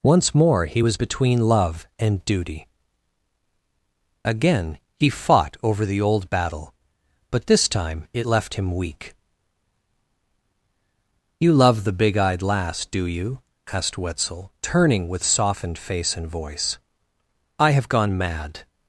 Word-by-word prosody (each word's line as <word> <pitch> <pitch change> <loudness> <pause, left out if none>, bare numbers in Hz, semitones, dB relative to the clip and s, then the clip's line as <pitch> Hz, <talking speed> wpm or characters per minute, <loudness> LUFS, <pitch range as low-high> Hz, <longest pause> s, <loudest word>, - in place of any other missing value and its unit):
Once 165 +6 +5
more 160 +1 +5
he 115 - -1
was 115 -3 +2
between 120 +3 +1
love 90 -8 +1
and 105 -5 -1
duty. 85 -7 -4 1.6
Again 110 - 0 0.2
he - - +5
fought - - +2
over 110 -1 0
the 100 0 -2
old 105 -3 0
battle, 85 -5 -4 0.6
but 125 -2 -3
this 220 -2 +6
time 80 -7 -5
it 120 -1 -4
left 115 -2 0
him 95 -4 -4
weak. 90 -4 -8 2.2
"You 170 +1 +5
love 125 -7 +6
the 110 - -1
big 105 +2 +1
eyed 95 -2 +1
lass, 95 -4 -2
do 95 -4 -4
you?" 95 +10 -6 0.3
asked - - -2
Wetzel, 90 +1 -5
turning 145 - +2
with 90 0 -7
softened 100 -6 +1
face 85 -3 -3
and 80 -1 -8
voice. 80 -3 -4 0.8
"I 150 0 +6
have 135 -4 +2
gone 105 -6 +1
mad!" 80 -4 -6
100 Hz, 135 wpm, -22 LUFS, 85-115 Hz, 2.2 s, this